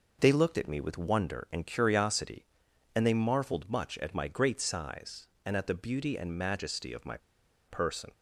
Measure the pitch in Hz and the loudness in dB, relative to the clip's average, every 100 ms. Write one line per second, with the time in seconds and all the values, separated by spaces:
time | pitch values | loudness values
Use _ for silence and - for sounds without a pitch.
0 | _ _ 135 143 165 - - 73 78 82 | _ _ 6 6 2 0 -4 -4 -4 -4
1 | 87 107 82 62 - 85 82 - 117 104 | 2 2 2 -4 -6 -6 -4 2 4 4
2 | 104 - - - _ _ _ _ _ 113 | 2 0 -4 -12 _ _ _ _ _ 2
3 | 117 113 113 135 135 80 92 120 - - | 4 4 4 2 0 -4 -2 -4 -4 -6
4 | - 90 73 - 135 110 - 92 71 - | -4 -2 -2 2 2 2 -4 -4 -6 -10
5 | - - - _ - 98 95 90 117 131 | -12 -16 -18 _ -2 -2 0 -4 -2 -2
6 | 147 131 87 85 92 98 - - 64 60 | -2 -4 -4 -2 -2 -2 -4 -6 -6 -10
7 | 65 58 _ _ _ _ _ - 85 - | -8 -12 _ _ _ _ _ -2 -2 -2
8 | - _ | -12 _